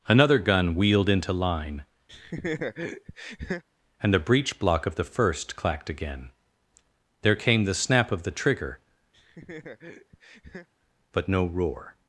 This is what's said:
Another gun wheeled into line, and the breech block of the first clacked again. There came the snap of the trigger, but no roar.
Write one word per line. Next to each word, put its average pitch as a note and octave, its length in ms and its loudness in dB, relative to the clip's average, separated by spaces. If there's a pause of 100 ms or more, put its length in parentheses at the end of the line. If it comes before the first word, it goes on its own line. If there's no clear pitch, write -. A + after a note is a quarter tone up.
Another C#3 320 8
gun F2+ 360 2
wheeled G2+ 340 4
into F#2+ 220 0
line, D#2+ 540 -4 (2250)
and G2+ 100 4
the F#2+ 80 6
breech C3 380 0
block E2+ 280 2
of F2+ 100 -4
the F2 80 -2
first - 520 -2
clacked D#2 340 -4
again. C2+ 400 -10 (920)
There G#2 140 4
came A2+ 280 2
the F#2+ 100 0
snap - 380 0
of E2+ 120 -4
the F#2 80 -4
trigger, D#2+ 480 -4 (2250)
but - 160 -2
no F#2 180 2
roar. E2+ 500 -4 (120)